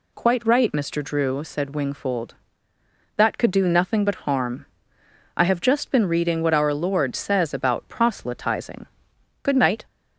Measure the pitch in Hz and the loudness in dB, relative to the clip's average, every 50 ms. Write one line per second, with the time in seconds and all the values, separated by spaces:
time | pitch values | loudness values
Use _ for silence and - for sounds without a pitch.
0 | _ _ _ - - 233 254 240 214 220 233 254 254 - - 151 143 - - 151 | _ _ _ -2 0 0 0 2 2 2 2 4 2 2 0 -4 -6 -4 -6 -6
1 | 143 - 147 147 139 131 131 139 160 - - 156 143 139 139 151 143 139 139 - | -6 -2 -2 -2 0 0 -2 -4 -6 -8 -6 -6 -6 -4 -4 -4 -4 -4 -6 -4
2 | - 131 127 120 117 - - _ _ _ _ _ _ _ _ _ _ _ _ _ | -4 -4 -4 -4 -6 -8 -14 _ _ _ _ _ _ _ _ _ _ _ _ _
3 | _ _ _ - 214 220 - - - 208 175 196 190 180 170 175 185 - - 208 | _ _ _ 2 2 2 2 0 0 2 2 2 2 4 4 2 2 2 0 0
4 | 202 196 - - - 147 139 131 127 120 123 139 139 _ _ _ _ _ _ _ | 0 0 -2 -2 -4 -2 0 0 0 -2 -4 -8 -10 _ _ _ _ _ _ _
5 | _ _ _ _ _ _ _ - 175 170 190 175 - 247 285 294 - _ - 240 | _ _ _ _ _ _ _ 0 2 2 2 2 2 0 0 0 -2 _ 0 0
6 | 208 175 170 170 170 170 165 165 165 165 160 151 151 147 147 147 165 190 196 175 | 2 2 0 0 0 0 0 0 0 2 2 2 2 2 0 0 -2 0 0 0
7 | 143 127 - - - - 202 196 170 156 - 135 - 127 120 - _ _ - - | 0 0 -2 -8 -4 -2 0 0 0 -2 -2 -2 0 0 -2 -2 _ _ -2 0
8 | 233 240 - - - 127 120 - - 120 110 95 - - - - - _ _ _ | 0 0 0 -2 -6 -8 -6 -4 -4 -4 -4 -2 -6 -10 -14 -14 -16 _ _ _
9 | _ _ _ _ _ _ _ _ _ 277 269 262 185 160 214 - - _ _ _ | _ _ _ _ _ _ _ _ _ 0 2 4 2 2 2 -2 -10 _ _ _
10 | _ _ _ | _ _ _